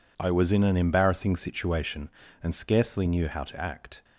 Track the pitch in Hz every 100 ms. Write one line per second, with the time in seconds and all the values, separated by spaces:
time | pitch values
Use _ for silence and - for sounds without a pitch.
0 | _ - 92 87 87 101 101 92 87 92
1 | 95 90 101 90 - - 90 82 78 76
2 | 73 - - _ 87 - - 110 117 -
3 | 90 87 80 76 69 - 85 69 - -
4 | _